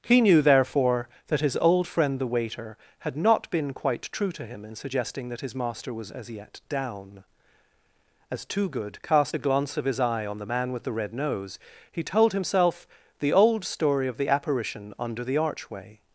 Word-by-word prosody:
He 245 +1 +7
knew 190 -9 +7
therefore 130 -3 +4 0.2
that 150 -2 0
his 145 -4 +1
old 180 +1 +4
friend 145 -6 0
the 130 - -1
waiter 115 -2 -4 0.2
had - - -5
not 220 +9 +3
been 150 -5 -1
quite 130 -2 -2
true 200 -3 -3
to - - -9
him 105 -2 -12
in 110 +1 -13
suggesting 130 0 -4
that 120 -1 -7
his 130 -2 -7
master 120 0 -5
was 110 -3 -9
as - - -11
yet 105 -2 -12
down. 100 -9 -6 1.1
As - - -6
Toogood 145 - -4
cast 150 -4 +3
a - - -1
glance 140 0 0
of - - -1
his 135 -1 -1
eye 115 -3 0
on 105 0 -6
the 105 - -8
man 125 +3 -2
with 125 - -6
the - - -4
red 110 -1 -4
nose, 115 -9 -4 0.3
he 165 - -4
told 220 +5 +4
himself 180 -2 +1 0.3
the 145 0 +1
old 220 +1 +6
story 140 -6 0
of 125 - -6
the 140 - -1
apparition 125 -7 -1
under 120 0 -5
the 130 +4 0
archway. 110 -9 -5
130 Hz, 195 wpm, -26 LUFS, 115-155 Hz, 1.1 s, He